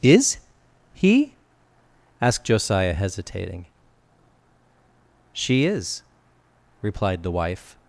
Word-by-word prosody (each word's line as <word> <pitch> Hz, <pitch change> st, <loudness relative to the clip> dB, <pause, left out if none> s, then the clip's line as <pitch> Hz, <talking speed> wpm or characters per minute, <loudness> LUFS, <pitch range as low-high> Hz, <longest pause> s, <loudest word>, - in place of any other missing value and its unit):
"Is 185 Hz, -, +8 dB, 0.6 s
he?" 255 Hz, +10 st, +5 dB, 0.9 s
asked 120 Hz, -1 st, +2 dB
Josiah, 95 Hz, -5 st, +2 dB
hesitating. 90 Hz, -1 st, -7 dB, 1.7 s
"She 130 Hz, +4 st, +2 dB
is," 200 Hz, -, -3 dB, 0.8 s
replied 100 Hz, -4 st, -3 dB
the 90 Hz, -, -3 dB
wife. 90 Hz, +1 st, -5 dB
105 Hz, 75 wpm, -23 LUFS, 90-145 Hz, 1.7 s, Is